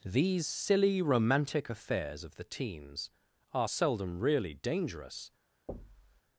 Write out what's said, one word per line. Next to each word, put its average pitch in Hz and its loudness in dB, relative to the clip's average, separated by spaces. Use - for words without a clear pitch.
These 156 2
silly 196 2
romantic 135 4
affairs 80 -4
of 80 -12
the - -12
teens 73 -8
are 120 0
seldom 98 0
really 113 0
dangerous. 110 -6